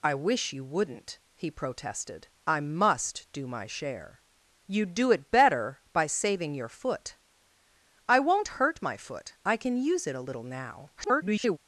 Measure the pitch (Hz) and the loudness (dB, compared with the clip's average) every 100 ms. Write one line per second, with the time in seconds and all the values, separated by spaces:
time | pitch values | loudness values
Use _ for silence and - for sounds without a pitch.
0 | 156 139 165 247 - 135 131 160 208 - | 0 0 0 0 -2 -8 -6 -2 -2 -6
1 | - - _ _ 165 - 135 120 120 - | -14 -18 _ _ -8 -4 -6 -6 -8 -8
2 | - 82 - _ - 151 147 160 208 127 | -10 -12 -16 _ -2 -2 -2 2 2 2
3 | - - - 143 131 120 98 - 147 113 | -2 -8 -12 -10 -8 -8 -8 -8 -6 -8
4 | - - _ _ _ _ - 202 202 180 | -12 -20 _ _ _ _ -4 -2 0 2
5 | 254 190 139 233 277 135 113 135 _ 170 | 4 4 4 8 8 6 -2 -6 _ 0
6 | 156 - 208 196 156 143 117 - 254 196 | 0 0 0 0 -2 -4 -8 -4 -4 -4
7 | - - _ _ _ _ _ _ _ _ | -6 -16 _ _ _ _ _ _ _ _
8 | - 254 285 392 415 - 277 320 156 101 | 4 4 6 4 2 0 0 0 -6 -6
9 | - 120 - - 190 226 254 247 277 359 | -10 -12 -12 -6 -2 0 0 0 2 0
10 | - 131 127 120 123 127 127 - 147 - | -2 -6 -6 -8 -8 -8 -10 -12 -18 -10
11 | - 277 185 214 240 165 | 0 2 2 0 2 0